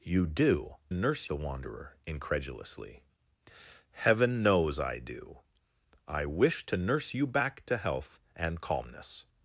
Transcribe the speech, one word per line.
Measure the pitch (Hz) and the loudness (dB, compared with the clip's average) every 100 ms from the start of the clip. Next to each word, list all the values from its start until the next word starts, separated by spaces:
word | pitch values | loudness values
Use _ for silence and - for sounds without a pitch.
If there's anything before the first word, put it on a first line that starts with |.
"You | 87 90 | 2 2
do?" | 85 76 147 87 - - _ | 2 4 4 4 0 -16 _
nurse | 90 120 151 - | -2 0 -2 -4
the | 73 | -4
wanderer, | 73 67 64 55 71 _ - | -4 -6 -8 -10 -14 _ -8
incredulously. | 76 - 73 67 55 - - 50 - _ _ _ _ _ - - - _ | -8 -2 -2 -2 -10 -10 -10 -12 -16 _ _ _ _ _ -20 -20 -20 _
"Heaven | - 113 110 123 123 | 0 4 6 4 6
knows | 104 95 80 71 | 6 6 4 0
I | 65 60 | -4 -6
do! | 60 - - - _ _ _ _ _ _ - | -10 -12 -14 -20 _ _ _ _ _ _ -8
I | 76 73 | -4 -2
wish | 78 147 - - | 4 2 2 -4
to | 95 | -2
nurse | 90 147 - | 0 0 -2
you | 127 139 | -2 0
back | 139 135 - - | 0 -2 -6 -4
to | 120 | -2
health | 90 67 - - _ - | 0 -2 -6 -18 _ -6
and | 82 82 | -4 -4
calmness." | - 69 58 58 - - - _ | -2 -4 -4 -12 -8 -8 -10 _